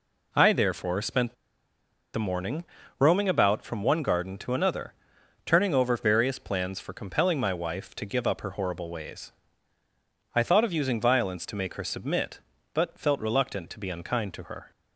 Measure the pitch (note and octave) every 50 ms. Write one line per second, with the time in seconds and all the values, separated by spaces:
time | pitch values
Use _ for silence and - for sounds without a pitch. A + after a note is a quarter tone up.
0 | _ _ _ _ _ _ _ C3+ D#3+ G#3 G3 C#3 G#2+ F#2+ F2 - - F2+ F2 G2+
1 | - - - B2+ B2 A#2 _ _ _ _ _ _ _ _ _ _ _ _ _ _
2 | _ _ - A2+ A2 G2 F#2 F2+ F2+ G2+ C3+ E3 - _ - - - - _ _
3 | C3+ D3+ F3 G3 G3+ G3 E3 C3 G#2+ G2+ G#2 A2+ - - A#2+ G#2+ G2+ B2 D#3 E3+
4 | C#3 A2 F2+ F2 F2 F2+ F#2+ G2+ - - B2 C3+ F3+ F#3+ - D#2+ - - _ _
5 | _ _ _ _ _ _ _ _ _ - D#3+ F3+ G3+ G3 D#3+ C3 B2 A#2+ B2 A2+
6 | - A2 G#2+ A2+ A#2+ C3 - - _ - G2+ F#2 F#2 F#2 F#2+ - - - F2+ -
7 | - F#2 - - E3+ F#3 E3 C#3+ A#2 G2 F#2 E2+ F2 E2 E2+ F2 - - - -
8 | A2+ G2+ - B2+ A#2 A#2 F#2+ - - G2 - - G2 F#2 F2 E2+ E2+ E2 E2+ D#2+
9 | D2+ D2+ - - - - _ _ _ _ _ _ _ _ _ _ _ _ _ _
10 | _ _ _ _ _ _ _ B2 A#2 - F3 G#3 A#3 G#3 F3 D#3+ C#3 C3 B2 A2
11 | G#2+ A#2+ C3 B2+ A2 F#2+ F#2 E2+ - - - G2+ F#2+ F#2 - - F#2 - - F#2+
12 | G2+ C3+ E3+ D#3+ F#2+ - - - _ _ _ _ _ _ _ D#3 F3 - _ -
13 | - D3+ C#3+ B2+ A2 A2 A#2 C3+ C3+ - - G2 E2 - - G#2+ G#2 F#2 E2+ E2+
14 | F2 - B2 A#2+ G#2+ G2 - - F2 - - D#2+ - - _ _ _ _ _